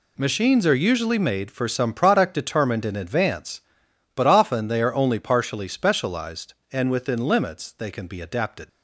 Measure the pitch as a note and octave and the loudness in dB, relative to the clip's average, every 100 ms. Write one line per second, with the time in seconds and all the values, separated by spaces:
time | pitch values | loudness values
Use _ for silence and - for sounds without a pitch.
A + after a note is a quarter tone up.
0 | _ - C3+ - A#3+ C4 E3+ C3 F#3+ B3+ | _ -4 -4 0 4 4 4 4 4 2
1 | A3+ A#3 D#3+ G2 G2+ - A#2 - A#2+ G#2+ | 0 0 0 -2 -6 -4 -4 0 -2 4
2 | F#3 G3+ F#3 D#3 A#2+ D#3 C3 A2+ G#2+ G2+ | 4 6 2 -2 -2 0 2 0 -2 -6
3 | F2+ C#3+ F#3 F2 - - _ _ _ _ | -2 0 0 -2 -10 -16 _ _ _ _
4 | _ - B2+ G3 G#3 A#2 G#2+ A#2 A#2+ C#3 | _ 0 4 6 4 -2 -2 0 0 2
5 | C3+ A2 - B2 - G#2+ F#2+ - F#3+ G#3+ | 0 0 0 0 0 -8 -8 -2 -2 0
6 | G#2+ E2+ D#2 D#2+ - _ _ C3+ B2+ B2+ | -4 -6 -8 -12 -16 _ _ -4 -2 -2
7 | B2+ A#2+ B2 A3+ F#2 D#2+ - _ G#2+ G2 | -2 -4 0 0 -2 -8 -16 _ -10 -10
8 | F2+ F#2 E2 A#2+ A2 - C#2 _ | -10 -10 -8 -6 -6 -8 -18 _